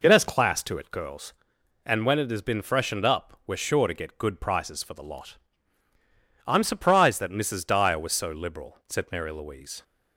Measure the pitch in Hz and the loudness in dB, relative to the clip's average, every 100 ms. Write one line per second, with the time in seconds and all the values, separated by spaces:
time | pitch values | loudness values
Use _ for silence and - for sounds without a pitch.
0 | 156 196 - - 113 85 - 82 - - | 8 6 6 2 2 2 -4 -8 -8 -8
1 | 73 73 - _ _ _ _ _ - 110 | -8 -12 -16 _ _ _ _ _ -4 0
2 | 113 147 131 110 113 110 - 131 - 104 | 2 0 0 -4 -2 -4 0 -2 0 0
3 | 110 123 - - - 95 - 147 104 82 | 2 0 -2 -18 -8 -6 0 0 0 -2
4 | 82 _ 110 92 - 92 - 76 - 76 | -10 _ -4 -2 -2 -2 -4 -12 -12 -12
5 | 73 67 - - _ _ _ _ _ _ | -12 -12 -14 -20 _ _ _ _ _ _
6 | _ _ _ _ - 160 220 214 180 190 | _ _ _ _ 0 0 0 0 4 6
7 | 160 - 92 98 107 98 - 101 95 80 | 6 4 -4 -2 -4 -4 0 4 4 2
8 | 82 - 90 78 85 80 65 _ _ - | -2 -4 -4 -6 -8 -8 -16 _ _ -6
9 | - 87 80 78 76 67 69 - _ _ | -4 -6 -6 -8 -12 -14 -16 -16 _ _
10 | _ | _